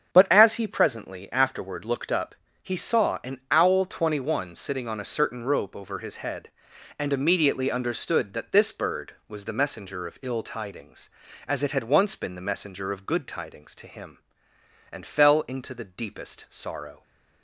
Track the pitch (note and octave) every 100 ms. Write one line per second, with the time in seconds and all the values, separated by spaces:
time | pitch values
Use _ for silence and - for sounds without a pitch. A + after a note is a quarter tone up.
0 | _ F3+ G3 F#3+ A3 - G#3+ - E3 A#2
1 | - F#2 G2 B2+ C3 - F#2+ F2+ G#2 A#2
2 | - A2+ E2+ - _ _ - F#3 - A#3
3 | D#3 F#2 C3 C3+ _ D3+ F#3 F#3+ F#3 -
4 | D#3+ D3+ C3 C#3+ F2+ F2 - C3+ A#2+ G#2+
5 | G2+ - D3+ A#2+ A#2 C#3+ G2+ G2+ G2 F#2+
6 | G#2+ - B2 F2+ E2 _ _ - - -
7 | C#3+ C3+ D3 F3+ D3 B2+ C3 B2 A#2+ A#2
8 | - D#3+ G#2+ A#2 - G3 G#3 - G2 D#2
9 | D2+ - _ G#2 G2 A2 C#3+ - F#2+ F#2+
10 | F2 - C3 A#2 - A2 G#2+ F2+ C#2+ C2
11 | - _ - - - C#3 C#3 C#3+ A2+ D3+
12 | G3+ - G2 F2+ F#2+ G2 G2+ F#2+ G2 G2
13 | G2 E3 C3 - D#2+ D2+ D2+ - - A2
14 | F2 D2 _ _ _ _ _ _ _ F2+
15 | F#2 - D3 D3+ - C3 - A#2 G#2 -
16 | A2 - D#2 - - - F#2+ D#2 D2 D2+
17 | _ _ _ _